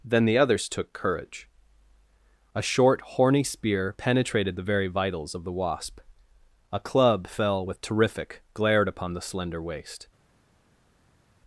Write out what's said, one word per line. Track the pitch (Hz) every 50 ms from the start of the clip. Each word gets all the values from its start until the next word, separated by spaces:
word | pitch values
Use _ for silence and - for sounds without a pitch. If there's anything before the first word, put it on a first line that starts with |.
| -
Then | 110 120 117 117
the | 110 110
others | 123 143 123 107 101 -
took | - - 104 90 _ _
courage. | - - 98 85 78 - _ - - - _ _ - _ _ _ _ _ _ _ _ _ _ _ _ _ _ _ _ _ _ _
A | -
short, | - - - - 127 131 131 -
horny | - - - - 127 131 135 143 139
spear | - - - - 110 101 95 92 95 -
penetrated | - - 127 123 127 120 - - 110 98 95 90
the | 98
very | 90 101 104 101 98
vitals | 92 90 95 95 98 90 82 76 76 -
of | 90 85
the | 92
wasp. | 90 92 92 85 76 - - - - - - - - _ _ _ _ _ _ _ _ _ _ _
A | - 101
club | _ - - 135 127 120 107 95 87
fell | - - - 107 101 98 95 92
with | 92 92 _
terrific | - - 110 107 113 - - - 73 _ - - _ _ _
glared | - 107 107 107 104 101
upon | 95 - - 92 90 87
the | 85
slender | - - - 95 90 87 82 82
waist. | 82 85 80 71 71 - - - - _ _ _ _ _ _ _ _ _ _ _ _ _ _ _ _ _ _ _ _ _ _ _ _ _ _ _ _